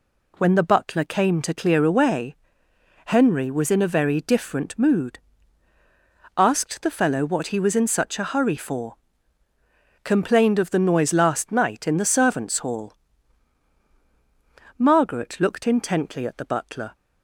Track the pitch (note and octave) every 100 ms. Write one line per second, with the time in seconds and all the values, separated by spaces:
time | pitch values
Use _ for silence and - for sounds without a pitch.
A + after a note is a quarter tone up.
0 | _ _ _ _ F3+ F#3+ E3+ G#3 - E3+
1 | D3 - F#3+ E3+ D3 D#3 F#3 D#3 D#3 G3+
2 | C#4+ D3 A#2+ - _ _ _ _ _ _
3 | - A3+ C4 D3 C3 C#3+ D3+ G3 G3 E3+
4 | D3 D3 - A#3+ - C#3 C#3 - C#4+ A3
5 | B2+ - _ _ _ _ _ _ _ _
6 | _ _ - - F#3+ C#4+ - - E4 -
7 | E3 C3+ D3 F3 F3+ G3+ F#3+ A3 A3+ -
8 | - - F#3+ C#4 B3+ D3+ - C3 A2+ -
9 | _ _ _ _ _ _ _ _ _ _
10 | - G3+ F#3 A#3 A3+ G#3 F3+ F#3 F#3 E3+
11 | D3 E3 E3+ D3 - A3+ D#3 A2 - D#3
12 | - - B3+ C3+ G#2+ - C3+ A2+ G#2+ _
13 | _ _ _ _ _ _ _ _ _ _
14 | _ _ _ _ _ - - _ B3+ D#4
15 | C4+ B2 - - F#3 - A#3 A#3+ - E3+
16 | C#3+ - A#2+ - B2 A#2+ - - A2 _
17 | _ _